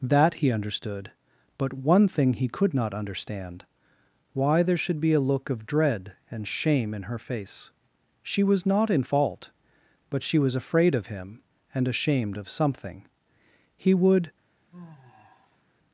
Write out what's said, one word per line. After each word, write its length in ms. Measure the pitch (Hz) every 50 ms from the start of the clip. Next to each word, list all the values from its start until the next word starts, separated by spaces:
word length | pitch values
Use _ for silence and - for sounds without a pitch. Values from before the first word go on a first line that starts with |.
That 340 | 131 123 143 143 151 170 -
he 160 | - 151 135
understood, 600 | 117 107 101 107 - - - 110 101 101 98 - _ _ _ _ _ _ _ _ _ -
but 140 | 139 131 143
one 340 | 135 131 147 175 202 214
thing 260 | 185 - - 139 127 117
he 140 | 90 131
could 260 | 120 - - 196 196 143
not 200 | 131 117 107 101
understand, 720 | 107 104 101 95 - - - 107 98 92 90 87 95 - _ _ _ _ _ _ _ _ _ _ _ _ _ _
why 300 | 135 135 143 156 170 175
there 140 | 175 180
should 220 | 160 - - 170 151
be 140 | 151 160 156
a 60 | 151
look 300 | 135 131 139 135 _ -
of 180 | 127 113 110
dread 460 | - 143 151 160 147 117 98 92 98 - _ _ _
and 160 | 117 113 104
shame 460 | - - - - 156 151 135 113 107 107
in 100 | 104 92
her 160 | 95 120 113
face? 500 | - - 131 110 98 - - - - - _ _ _ _ _ _ _ _ _ _ _
She 200 | - - 202 202
was 220 | 196 202 185 -
not 240 | 190 190 208 220 214
in 140 | 202 143
fault, 500 | 127 - - 143 147 107 92 - - - _ _ _ _ _ _ _ _ _ _ _ _
but 140 | - 135
she 160 | - - - 156
was 160 | 139 131 120
afraid 400 | 131 - - - 165 170 175 143
of 120 | 120 101
him 340 | - 107 95 92 95 110 131 _ _ _ _ _ _ -
and 140 | 135 127 127
ashamed 480 | 123 - - 151 143 131 113 101 95
of 120 | 104 101 -
something. 600 | - - 156 143 127 - - 95 85 92 - _ _ _ _ _ _ _ _ _ _ _ _ _ _
He 180 | _ - 190 190
would 360 | 180 180 185 190 185 170 151 _ _ _ _ _ _ _ _ 175 180 175 165 156 139 131 123 _ - - _ _ _ _ _ _ _ _ _ _ _ _ _